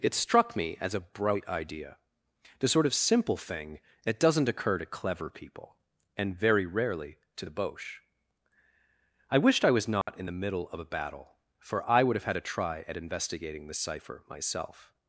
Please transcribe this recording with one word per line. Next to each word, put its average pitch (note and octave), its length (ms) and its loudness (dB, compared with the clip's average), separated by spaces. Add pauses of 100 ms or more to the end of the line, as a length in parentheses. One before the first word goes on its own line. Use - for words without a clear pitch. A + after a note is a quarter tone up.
It - 140 2
struck - 400 4
me E2 260 -2
as F#2+ 140 -2
a G2+ 40 0
bright G2+ 480 -2
idea, D#2 500 -6 (600)
the C3+ 80 2
sort D#3 200 4
of B2+ 60 2
simple A3+ 440 4
thing D#2 420 -8 (240)
that A2+ 160 -2
doesn't D#3 300 6
occur G2+ 300 0
to E2 60 -4
clever E2+ 440 -4
people, - 460 -16 (420)
and G2 220 -2
very G#2+ 260 6
rarely F2 520 -4 (180)
to - 100 -10
the F2 80 -10
Boche. - 520 -8 (1300)
I C3+ 80 4
wished A#3+ 260 4
I F3 60 8
was A#2 180 4
not G#2 300 -2
in F#2 80 -6
the F2+ 80 -6
middle F#2 380 -2
of E2+ 100 -8
a D#2+ 40 -8
battle, D2 520 -8 (220)
for - 300 -4
I A#2+ 140 6
would A#2+ 140 2
have - 80 -4
had F#2+ 120 -2
a - 140 -6
try E2+ 380 -4
at E2 80 -6
investigating D#2+ 720 -8
the D2+ 60 -10
cipher - 540 -8
myself. - 640 -8 (160)